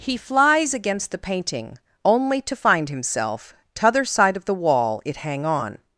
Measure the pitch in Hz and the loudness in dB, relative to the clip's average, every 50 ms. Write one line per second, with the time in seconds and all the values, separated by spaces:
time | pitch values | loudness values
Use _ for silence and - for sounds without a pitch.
0 | - 269 254 226 - - 262 269 277 294 302 311 320 277 277 247 202 208 196 202 | -4 -6 -6 -6 -6 -2 2 4 6 6 4 4 2 0 -4 -4 -2 -4 -4 -4
1 | - - - 180 - 190 196 185 175 - 151 120 110 113 120 - _ _ _ _ | -6 -8 -10 -10 -6 -4 -4 -4 -4 -4 -6 -8 -8 -10 -16 -20 _ _ _ _
2 | _ 190 220 247 269 269 269 269 - - 277 - - 226 190 165 156 139 147 131 | _ 2 4 4 2 0 -2 -2 -4 -6 -10 0 2 2 2 2 0 -4 -6 -6
3 | 123 - - 120 110 110 107 113 - - - _ _ _ _ - 214 226 233 269 | -6 -4 -4 -2 -2 -2 -4 -6 -10 -18 -20 _ _ _ _ 2 2 4 4 4
4 | 262 - - - 202 190 190 196 _ - 196 185 170 156 139 123 120 113 110 104 | -2 0 2 4 4 4 2 -2 _ -4 -4 0 2 2 4 4 2 0 -2 -4
5 | _ 147 147 - - 156 143 139 147 160 160 143 117 104 - - _ _ _ | _ -8 -8 -6 -6 -6 -6 -4 -2 -2 -2 -2 -4 -6 -10 -14 _ _ _